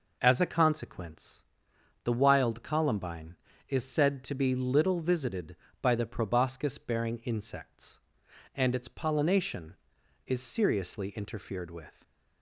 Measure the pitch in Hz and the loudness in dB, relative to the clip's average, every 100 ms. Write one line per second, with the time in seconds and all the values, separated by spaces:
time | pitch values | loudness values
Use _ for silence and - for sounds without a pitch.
0 | _ _ 127 127 175 - 156 151 - - | _ _ 2 4 0 4 2 2 -6 -10
1 | 85 - - - _ _ _ _ _ _ | -12 -12 -18 -18 _ _ _ _ _ _
2 | - 120 139 139 123 107 - 156 156 104 | -2 4 6 6 4 -2 -2 0 2 0
3 | 90 82 80 87 _ _ _ 131 - - | -2 -8 -10 -16 _ _ _ -2 0 2
4 | 143 139 - 135 131 127 127 139 170 175 | 2 2 -8 -2 0 0 2 4 4 0
5 | 160 175 135 90 80 90 _ _ 131 117 | 0 0 0 -4 -8 -16 _ _ 0 2
6 | 113 - 104 120 127 - 147 - - 117 | 0 -2 0 2 2 -2 -4 -4 -4 -2
7 | 117 117 - 110 - - - _ - - | -2 -4 -4 -4 -4 -10 -12 _ -20 -20
8 | _ _ _ - - - 127 123 - - | _ _ _ -20 -14 -2 0 0 -6 -4
9 | 156 151 156 196 - 92 82 - _ _ | -2 0 2 2 0 -8 -12 -18 _ _
10 | _ _ - 127 - - 196 107 87 - | _ _ -4 -4 -2 0 2 2 -2 -6
11 | 101 107 101 107 - 92 85 82 78 _ | -6 -6 -8 -8 -6 -6 -6 -10 -14 _
12 | _ _ _ _ | _ _ _ _